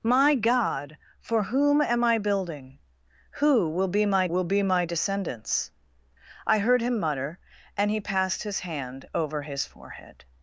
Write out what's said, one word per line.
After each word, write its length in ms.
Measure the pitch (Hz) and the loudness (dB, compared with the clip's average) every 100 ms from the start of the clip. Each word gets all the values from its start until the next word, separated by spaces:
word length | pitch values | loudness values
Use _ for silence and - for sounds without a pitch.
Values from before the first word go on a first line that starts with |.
'My 300 | 226 254 285 | 2 4 4
God! 640 | 277 220 254 185 143 147 151 - _ | 4 2 2 0 -2 -6 -14 -20 _
for 240 | - 226 | -2 0
whom 360 | 190 254 285 285 | 2 2 4 4
am 240 | 294 240 | 2 2
I 140 | 233 226 | 2 2
building? 640 | 208 202 175 147 131 135 _ _ _ _ _ | 2 0 -2 -8 -12 -20 _ _ _ _ _
Who 360 | - 294 262 165 | 0 4 4 4
will 180 | 165 190 | 0 2
be 200 | 202 208 | 2 2
my 200 | 196 | 2
will 180 | 185 180 | 2 0
be 200 | 175 202 | 0 0
my 200 | 196 180 | 2 2
descendants?' 840 | 175 165 - 202 170 113 - - - _ _ _ _ _ - - | 0 -2 -2 -2 -4 -6 -6 -6 -6 _ _ _ _ _ -20 -8
I 140 | - 214 | -2 0
heard 220 | 208 247 | 2 2
him 180 | 233 233 | 2 0
mutter, 400 | 165 139 139 175 _ - - - | 0 -2 -4 -8 _ -20 -12 -2
and 160 | 208 | 0
he 80 | 214 | 0
passed 420 | 208 190 190 - | -2 -2 -2 -4
his 160 | 214 196 | -6 -8
hand 460 | 185 151 127 135 - | -6 -6 -6 -10 -6
over 280 | 175 151 151 | -4 -2 -4
his 220 | 143 139 | -6 -6
forehead. 600 | - - 131 - - - - _ | -8 -10 -16 -16 -16 -20 -20 _